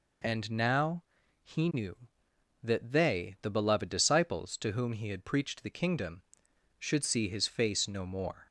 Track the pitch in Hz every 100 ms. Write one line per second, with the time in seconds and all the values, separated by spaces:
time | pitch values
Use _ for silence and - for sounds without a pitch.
0 | _ _ 117 110 107 113 117 135 156 170
1 | _ _ _ _ - - 170 135 98 -
2 | 120 _ _ _ _ _ 113 117 117 143
3 | 165 95 95 101 110 104 104 107 98 113
4 | - 151 170 90 - - 113 104 120 107
5 | 104 95 - 139 139 - 107 - 175 160
6 | 90 85 _ _ _ _ _ _ - 151
7 | - 120 104 101 - - 110 98 - 101
8 | 92 92 90 - -